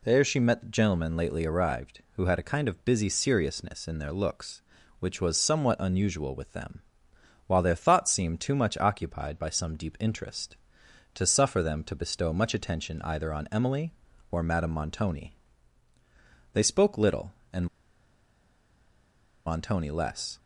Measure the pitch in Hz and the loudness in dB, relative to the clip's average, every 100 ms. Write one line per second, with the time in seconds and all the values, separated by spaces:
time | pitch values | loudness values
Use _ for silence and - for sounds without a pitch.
0 | - 127 139 143 120 117 - 110 110 87 | 4 4 4 4 2 2 0 2 4 4
1 | 80 82 85 78 80 82 87 60 65 - | 0 0 0 0 0 2 0 -2 -8 -20
2 | _ - 92 85 - 147 131 90 - 120 | _ -2 0 0 0 -2 -2 -2 0 2
3 | 104 - - 117 71 - - - - 80 | 2 0 2 2 2 -4 -12 -12 -8 -6
4 | 73 90 101 - - - _ - - - | -6 -2 -2 -4 -16 -18 _ -20 -20 -6
5 | 90 - 87 82 - 156 131 - 95 92 | -6 -2 0 0 0 2 2 2 2 2
6 | 101 80 69 64 - - - - _ _ | 2 0 -6 -6 -10 -12 -12 -16 _ _
7 | _ _ _ _ - 92 87 85 - 180 | _ _ _ _ 2 4 4 4 6 4
8 | - - 85 85 - 139 107 - 101 101 | 4 0 -2 -2 -2 0 0 2 0 0
9 | 80 - 73 76 80 - 82 78 80 - | -8 -6 -8 -6 -6 -4 -4 -6 -8 -4
10 | 110 104 - - - - _ _ - - | -4 -4 -10 -10 -14 -16 _ _ -20 -20
11 | _ - 92 - 139 98 80 76 - 71 | _ -2 2 4 4 2 0 -2 -6 -8
12 | - - 85 85 113 104 - 80 - 80 | -6 -2 0 2 0 -2 -4 -6 -6 -8
13 | - 78 80 76 76 107 127 135 160 - | -4 -4 -4 -6 -4 0 0 0 -6 -10
14 | - - - 85 82 85 82 78 78 - | -20 -20 -6 -2 0 0 0 -2 -4 -2
15 | 104 73 78 - _ _ _ _ _ _ | -2 -2 -8 -18 _ _ _ _ _ _
16 | _ _ _ - _ 107 107 - 208 107 | _ _ _ -20 _ 0 2 4 2 4
17 | 104 64 90 - _ 92 87 _ _ _ | 2 2 -8 -16 _ -4 -4 _ _ _
18 | _ _ _ _ _ _ _ _ _ _ | _ _ _ _ _ _ _ _ _ _
19 | _ _ _ _ 82 80 - 98 76 78 | _ _ _ _ -4 -4 -2 -2 -2 -2
20 | 71 - - - | -4 -4 -10 -12